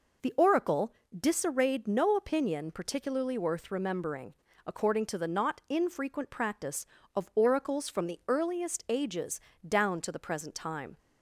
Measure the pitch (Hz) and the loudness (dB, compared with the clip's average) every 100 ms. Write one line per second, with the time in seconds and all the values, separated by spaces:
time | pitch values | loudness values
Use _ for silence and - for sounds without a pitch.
0 | _ _ 254 - 370 359 - 147 214 _ | _ _ -2 6 6 6 4 0 -2 _
1 | _ 185 302 330 359 262 262 269 214 208 | _ -2 0 2 0 2 2 2 0 2
2 | 359 415 - 320 247 147 160 - - 277 | 4 2 0 0 0 -2 -4 -8 -6 -4
3 | 277 262 254 247 170 165 - 190 190 185 | -2 -2 -2 0 0 -2 -4 -4 -2 -2
4 | 170 139 127 - _ _ - - 214 214 | -4 -6 -10 -18 _ _ -12 0 0 2
5 | 214 190 165 180 254 - _ 302 349 - | -2 -2 -2 0 -2 -4 _ -2 0 -2
6 | 269 294 269 - 220 - 143 - - - | -6 -6 -8 -4 -4 -4 -6 -8 -12 -20
7 | _ - 180 - 233 269 269 285 - - | _ -6 -2 4 4 4 0 -4 -2 -4
8 | 175 175 - 269 339 349 349 - - 247 | -4 -6 0 0 0 -2 -4 -6 -2 -2
9 | 285 180 - - - _ 165 208 208 175 | -2 -4 -6 -8 -12 _ 0 2 2 0
10 | 170 160 - 156 156 - 165 156 127 - | -6 -10 -4 -4 -4 -8 -6 -6 -8 -14
11 | _ _ | _ _